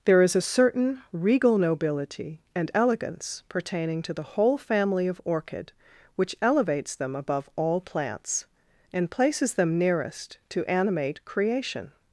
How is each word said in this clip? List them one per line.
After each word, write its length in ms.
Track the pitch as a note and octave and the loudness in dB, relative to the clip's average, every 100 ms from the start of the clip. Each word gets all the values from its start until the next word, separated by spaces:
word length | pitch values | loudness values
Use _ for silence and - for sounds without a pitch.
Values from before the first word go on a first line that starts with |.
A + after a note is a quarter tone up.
There 180 | - F#3 | 8 8
is 120 | F#3 | 8
a 60 | F#3 | 4
certain 640 | - - B3+ B3 B3+ C4 - | 0 4 4 4 -2 -4 -10
regal 460 | E3+ F#3 C4 B3 G#3+ | -2 2 4 4 4
nobility 800 | E3+ D#3+ D#3 D3 C#3+ - - D#3 _ | 2 0 0 -2 -6 -10 -12 -12 _
and 160 | F3+ D#3+ | -4 -2
elegance 720 | G#3 B3 A3+ - - - - _ | 2 2 0 -4 -8 -12 -12 _
pertaining 520 | F#3 - E3+ E3 D#3+ | -6 -4 -4 -2 -4
to 100 | D#3+ | -4
the 100 | D#3+ | -8
whole 340 | D3+ - A3 C#4 | -6 2 2 2
family 520 | - G#3+ G3+ F#3 F3+ | 0 0 2 0 -2
of 120 | F3 | -4
orchid, 480 | - E3 - G#2+ - _ _ - _ | -4 -4 -4 -12 -12 _ _ -20 _
which 220 | - F#3 - | -4 -4 0
elevates 540 | A3+ D4 F3+ D3 - | 2 2 2 -2 -4
them 220 | - C3+ C3+ | -6 -6 -6
above 320 | C#3+ C#3 - - | -2 -4 -4 -4
all 240 | D#3+ F3+ | -2 -2
plants, 640 | F#3 E3 C3+ G#2 - - - _ _ _ _ | -4 -6 -6 -8 -6 -8 -8 _ _ _ _
and 180 | F#3 E3+ | -4 -2
places 440 | - C4+ D4 C4+ | 2 0 2 -2
them 220 | - E3+ E3+ | 0 0 2
nearest 600 | F3+ F3 - - - - _ | 2 0 -4 -10 -18 -20 _
to 140 | F#3 | -6
animate 600 | - F#3 G3 E3+ C#3 D3+ | 0 0 0 0 -2 -6
creation. 680 | - - G#3 B3 B3+ A#2+ C#3 _ _ | -8 -2 -2 -2 -4 -10 -12 _ _